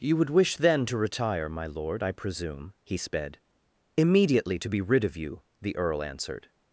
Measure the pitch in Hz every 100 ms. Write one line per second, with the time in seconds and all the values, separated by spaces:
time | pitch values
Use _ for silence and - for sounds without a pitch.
0 | 135 160 147 160 185 - 165 151 117 120
1 | 107 - 113 92 78 80 80 76 78 104
2 | 95 92 101 82 85 69 80 _ _ 90
3 | - 80 73 - _ _ _ _ _ -
4 | 165 196 190 123 90 87 107 101 92 127
5 | 104 80 78 - _ _ 101 - 87 76
6 | 73 69 - 60 _ _ _